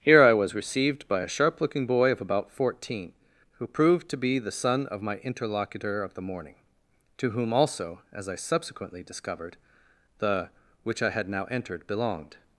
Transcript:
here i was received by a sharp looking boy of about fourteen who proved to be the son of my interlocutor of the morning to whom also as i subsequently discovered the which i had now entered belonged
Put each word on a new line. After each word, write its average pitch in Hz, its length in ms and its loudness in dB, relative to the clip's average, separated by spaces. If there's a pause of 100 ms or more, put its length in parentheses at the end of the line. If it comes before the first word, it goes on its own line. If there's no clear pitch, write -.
here 151 220 10
i 120 100 10
was 101 220 2
received 135 520 -2
by 95 140 0
a 98 80 -4
sharp - 320 0
looking 131 260 -2
boy 127 240 4
of 120 120 -2
about 98 280 -2
fourteen 110 600 -6 (460)
who 117 100 -8
proved 165 400 2
to 143 100 -4
be 127 220 0
the 104 100 -6
son 131 360 0
of 101 160 -8
my 104 160 -4
interlocutor 104 840 -4
of 95 120 -8
the 92 80 -10
morning 90 340 -10 (640)
to 123 140 0
whom 113 200 -2
also 107 480 0 (100)
as 98 160 -12
i 92 100 -6
subsequently 90 680 -6
discovered 85 540 -10 (640)
the 98 280 0 (360)
which 113 180 -2
i 110 80 2
had 98 180 -4
now 98 220 -4
entered 110 360 -6
belonged 101 520 -4 (200)